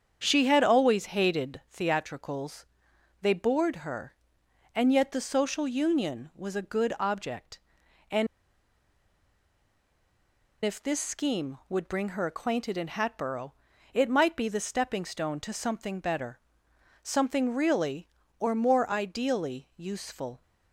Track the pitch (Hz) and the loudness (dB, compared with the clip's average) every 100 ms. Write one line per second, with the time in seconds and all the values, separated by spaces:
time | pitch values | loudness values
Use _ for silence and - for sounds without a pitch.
0 | _ _ - 285 262 285 247 240 262 214 | _ _ 2 4 6 6 8 6 6 2
1 | - 202 185 165 135 139 _ - 165 156 | 0 2 2 2 -4 -10 _ -4 0 0
2 | - 143 - 139 143 - - _ _ _ | -2 -12 -8 -8 -8 -12 -20 _ _ _
3 | _ _ 202 185 226 277 339 170 156 120 | _ _ 0 2 2 2 0 -4 -8 -8
4 | - _ _ _ _ _ _ - 254 269 | -10 _ _ _ _ _ _ 2 4 4
5 | 269 269 - 269 277 - 285 247 311 320 | 2 -4 -2 0 0 -2 -4 0 2 2
6 | 175 117 143 - 196 196 185 220 233 - | 0 -4 -12 -10 -6 -6 -4 -2 -2 -2
7 | 196 202 - 123 _ - _ _ _ _ | -2 -2 -6 -10 _ -20 _ _ _ _
8 | _ 214 220 _ _ _ _ _ _ _ | _ -2 -2 _ _ _ _ _ _ _
9 | _ _ _ _ _ _ _ _ _ _ | _ _ _ _ _ _ _ _ _ _
10 | _ _ _ _ _ _ 214 - 277 294 | _ _ _ _ _ _ -4 -2 -4 -2
11 | - - 294 208 143 135 _ 185 170 190 | -4 -4 -2 0 -4 -8 _ -4 -2 -4
12 | 202 185 170 - 240 233 233 180 165 208 | -4 -4 -4 -4 -2 -2 -2 -6 -6 -4
13 | 220 - 131 131 135 _ _ _ _ - | -4 -4 -6 -6 -10 _ _ _ _ 0
14 | 262 262 320 330 226 208 - 254 247 208 | 2 4 2 2 -2 -2 -4 -4 -2 -4
15 | 175 - 156 151 - 214 240 220 208 190 | -6 -4 -4 -4 -8 -6 -4 -4 -6 -4
16 | 180 160 123 120 _ _ _ _ _ _ | -4 -4 -6 -12 _ _ _ _ _ _
17 | - 277 269 277 254 240 320 254 151 139 | -2 0 2 2 0 2 2 2 0 -2
18 | - _ _ _ 226 226 240 254 240 208 | -12 _ _ _ -2 2 4 4 4 -2
19 | 202 226 262 240 151 127 _ - 175 196 | -4 -2 0 0 -2 -6 _ -12 -8 -8
20 | - - 131 127 _ _ _ | -10 -8 -10 -10 _ _ _